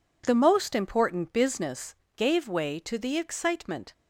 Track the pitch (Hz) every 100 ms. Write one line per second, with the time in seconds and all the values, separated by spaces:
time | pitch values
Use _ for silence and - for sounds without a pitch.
0 | _ _ - 240 294 392 - 240 196 226
1 | 233 180 165 233 262 - 156 127 - -
2 | _ - 233 339 262 175 147 151 - 226
3 | 247 302 339 - 339 339 - 147 98 _